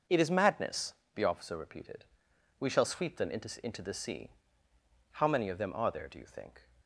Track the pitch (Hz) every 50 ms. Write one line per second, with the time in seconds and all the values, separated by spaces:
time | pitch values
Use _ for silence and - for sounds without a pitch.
0 | _ _ 185 165 165 147 180 185 196 208 - - 95 - - - - - - _
1 | _ _ _ - 104 90 85 - - - 87 80 76 - - 80 - - - -
2 | - _ _ _ _ _ _ _ _ _ _ _ 139 131 - 139 120 - - -
3 | 180 156 - - 101 85 - 110 - 107 - - - 113 - - 90 95 95 -
4 | - - 92 - - - - _ _ _ _ _ _ _ _ _ _ _ _ _
5 | _ _ _ - 151 151 151 127 107 95 90 90 104 95 69 92 117 101 82 -
6 | - - - 73 - - - - 50 - _ - _ _ _ _ _